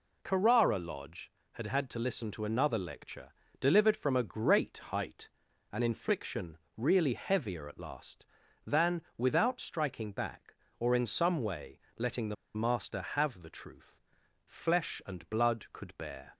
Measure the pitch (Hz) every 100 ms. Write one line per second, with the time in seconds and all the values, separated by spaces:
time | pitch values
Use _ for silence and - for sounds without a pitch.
0 | _ _ - 190 208 247 165 101 85 71
1 | 71 85 - _ _ - 107 131 139 117
2 | 120 - 110 107 107 113 143 113 87 67
3 | - - 67 _ _ _ 139 190 214 -
4 | 147 127 104 107 120 208 - - - 98
5 | 90 - - _ _ _ _ 107 120 113
6 | - - - 117 87 82 _ - 131 185
7 | 156 113 - 190 110 85 73 - 82 65
8 | - - - _ _ _ - 147 170 175
9 | - - 123 147 226 254 - - 147 -
10 | 107 98 98 - - _ _ _ 120 123
11 | 120 - 175 165 110 80 69 71 _ -
12 | 120 - 110 104 _ 107 117 120 - 98
13 | - - 151 95 82 - - 69 - _
14 | _ _ _ _ _ - - 175 - -
15 | - 92 - 110 120 113 - - 98 -
16 | 78 69 71